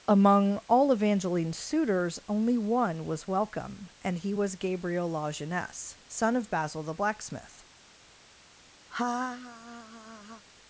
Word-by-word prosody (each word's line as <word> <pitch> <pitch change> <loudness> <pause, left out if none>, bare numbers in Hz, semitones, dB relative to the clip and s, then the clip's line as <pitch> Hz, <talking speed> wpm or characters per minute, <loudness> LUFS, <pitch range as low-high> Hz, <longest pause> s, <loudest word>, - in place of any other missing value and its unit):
Among 200 -1 +7
all 265 +4 +6
Evangeline's 190 -7 +1
suitors 190 - 0
only 220 +4 +2
one 220 -7 0
was 160 +2 -6
welcome, 195 -1 -4
and 185 -2 -2
he 200 +3 -4
was 200 -2 -1
Gabriel 180 -2 -3
Lajeunesse, 150 +2 -5
son 230 +2 +1
of 230 -4 -4
Basil 155 0 -3
the 160 0 -6
blacksmith. 210 +4 -5
195 Hz, 100 wpm, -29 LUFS, 175-215 Hz, -, Among